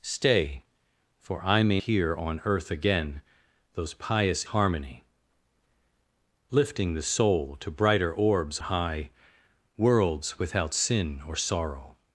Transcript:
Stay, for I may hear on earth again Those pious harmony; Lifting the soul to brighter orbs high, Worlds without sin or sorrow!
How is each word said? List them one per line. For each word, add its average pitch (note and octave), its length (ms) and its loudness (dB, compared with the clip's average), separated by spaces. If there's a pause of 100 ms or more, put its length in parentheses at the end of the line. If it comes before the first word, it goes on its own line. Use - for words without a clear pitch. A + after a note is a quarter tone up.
Stay, E2 600 0 (540)
for E2+ 240 -8
I G2+ 180 4
may G#2 260 4
hear F2+ 300 2
on D#2+ 260 -4
earth G2+ 280 -2
again D#2 500 -2 (540)
Those D#2+ 180 -6
pious G#2 520 0
harmony; D#2+ 600 -2 (1400)
Lifting B2 440 2
the D#2 100 -4
soul D#2+ 540 2
to - 120 -10
brighter F#2+ 420 2
orbs F#2 500 0
high, E2 480 -4 (680)
Worlds G2+ 640 2
without F2 340 -2
sin E2 540 -2
or E2 80 -8
sorrow! D2+ 640 -4 (160)